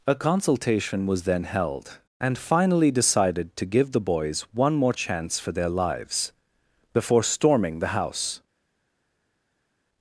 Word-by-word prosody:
A 140 - +4
consultation 125 - 0
was 95 -2 -1
then 90 -1 0
held, 70 -5 -5 0.2
and 130 0 -1
finally 165 +3 +3
decided 90 - +2
to - - -5
give 130 +7 +2
the 120 - +1
boys 80 -4 -3
one 135 +6 +2
more 130 -5 +2
chance 85 -6 -3
for - - -6
their 85 -1 -2
lives, 90 0 -2 0.6
before 120 -1 +3
storming 110 - +2
the - - -3
house. - - -3
110 Hz, 130 wpm, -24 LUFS, 90-140 Hz, 0.6 s, A